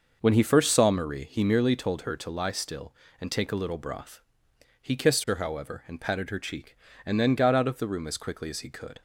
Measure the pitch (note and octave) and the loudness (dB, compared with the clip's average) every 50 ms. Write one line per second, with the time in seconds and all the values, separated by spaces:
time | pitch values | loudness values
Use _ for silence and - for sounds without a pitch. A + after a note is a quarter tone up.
0 | _ _ _ _ - A2 G#2+ A#2 A2 - - D3+ D3 - - - A2+ G#2 F#2+ F2+ | _ _ _ _ 2 6 6 6 6 8 6 6 6 6 6 6 6 6 6 2
1 | E2 D2+ C#2+ C#2 C#2 - - A2+ G2+ G2+ A2 A#2+ A#2+ B2+ B2+ A#2+ - G2 F2+ E2+ | -2 -4 -6 -8 -10 -6 -2 0 2 4 4 4 4 2 0 0 -2 -4 -4 -4
2 | - G2+ F2+ D#2 - E2+ E2 F2 F2+ F#2+ - - - - D#2+ C#2 C#2 - _ _ | -6 -8 -8 -8 -8 -8 -6 -4 -4 -4 -4 -6 -8 -8 -10 -12 -12 -14 _ _
3 | _ - _ _ - F#2+ - A2 G2+ - G#2+ G2 F#2+ E2 E2+ D#2+ C#2 D2 - - | _ -20 _ _ -8 -4 -2 -2 -2 -2 -2 -4 -2 -4 -4 -6 -6 -8 -8 -8
4 | - - - - _ _ _ _ _ _ _ _ _ _ _ _ _ - C3 C3 | -12 -16 -20 -20 _ _ _ _ _ _ _ _ _ _ _ _ _ -6 -6 2
5 | - D#3 C#3+ - - - G2 D#2+ F2 D#2+ D#2 D2 C#2+ - - - - - E2+ E2 | 2 2 2 2 -2 -2 -4 -2 -4 -4 -4 -6 -8 -10 -12 -14 -12 -14 -14 -8
6 | - - G2 F#2 F#2+ - G#2 F2+ - - F#2+ D#2+ - - _ _ _ - - - | -4 -4 -2 -2 -4 -6 -6 -8 -6 -8 -10 -10 -12 -14 _ _ _ -20 -20 -14
7 | - G2 G2+ G#2+ A#2 B2+ C3 B2 C3 B2+ C3 C3 B2+ C3 B2+ - B2+ G#2 G2 F2 | -6 -2 0 2 4 4 4 4 4 4 4 4 2 0 -2 -4 -4 -4 -2 -4
8 | E2 D2+ - - - - E2+ - E2 D#2+ D2+ - - D#2 - - - - - - | -4 -6 -8 -6 -6 -8 -8 -6 -8 -8 -8 -10 -12 -12 -14 -14 -14 -14 -14 -16